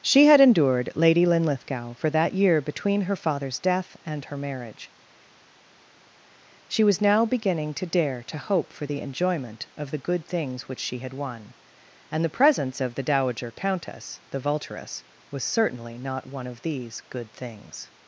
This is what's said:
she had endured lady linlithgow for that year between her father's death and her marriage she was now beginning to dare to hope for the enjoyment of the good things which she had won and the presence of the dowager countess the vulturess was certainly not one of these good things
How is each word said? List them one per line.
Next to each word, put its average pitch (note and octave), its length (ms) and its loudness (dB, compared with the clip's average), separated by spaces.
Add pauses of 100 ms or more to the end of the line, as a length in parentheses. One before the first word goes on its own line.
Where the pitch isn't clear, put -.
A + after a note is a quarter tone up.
she C#4+ 220 6
had D4 160 8
endured C#3 540 6
lady E3 320 6
linlithgow C#3+ 640 0
for D#3 160 -2
that D#3 240 2
year F#3 260 4
between G3+ 440 -2
her F#3 120 0
father's C#3 440 -4
death F#3 440 -2
and D3+ 220 -6
her C#3+ 120 -8
marriage C3+ 540 -8 (1800)
she - 160 0
was G3+ 160 4
now G#3 280 4
beginning E3+ 480 -2
to - 100 -6
dare D3 380 0
to - 160 -8
hope F3 340 -2
for D3 140 -8
the C#3 160 -4
enjoyment C#3 640 -4 (100)
of C#3+ 140 -8
the D3+ 80 -4
good E3+ 280 -4
things C3+ 440 -4
which B2+ 100 -8
she B2+ 200 -6
had B2+ 120 -8
won B2 440 -10 (540)
and D#3 140 0
the D#3+ 60 0
presence E3+ 500 2
of B2+ 140 -2
the C3+ 100 -4
dowager B2+ 480 0
countess - 800 -6
the C#3 100 -4
vulturess B2+ 640 -6 (260)
was C3+ 140 -6
certainly A#2+ 540 -2
not C3 320 -6
one C3 180 -8
of A#2+ 140 -10
these C3 400 -6
good A#2+ 320 -10
things A2 560 -12 (180)